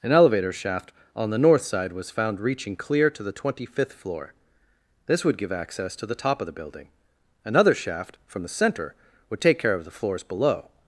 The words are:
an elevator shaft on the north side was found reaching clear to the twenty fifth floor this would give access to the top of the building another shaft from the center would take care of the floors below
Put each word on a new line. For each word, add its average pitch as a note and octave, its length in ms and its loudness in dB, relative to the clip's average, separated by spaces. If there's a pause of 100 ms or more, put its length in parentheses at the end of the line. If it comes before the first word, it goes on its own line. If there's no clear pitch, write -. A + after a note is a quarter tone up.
an A#2 80 -2
elevator A2 400 6
shaft F#2 400 -6 (240)
on G#2+ 140 -2
the A2 80 -2
north D3+ 240 6
side F#2 320 -4
was F2+ 160 -10
found A2 300 -4
reaching A2 360 -4
clear D3 360 0
to - 100 -18
the G2+ 100 -6
twenty B2 360 -6
fifth - 260 -4
floor E2 420 -10 (760)
this E3+ 180 0
would C3+ 120 2
give G2 140 -6
access F#2 460 -8
to - 80 -8
the A2 100 -6
top C#3 260 -2
of F#2+ 40 -4
the E2 120 -12
building D2+ 300 -14 (560)
another D3+ 320 4
shaft - 500 -8
from - 180 -10
the E2+ 60 -10
center F#3+ 460 -2 (340)
would A2 120 -6
take E3 180 4
care A2 140 2
of E2+ 100 -2
the F#2+ 80 -14
floors F#2+ 320 -4
below G2 480 -2 (160)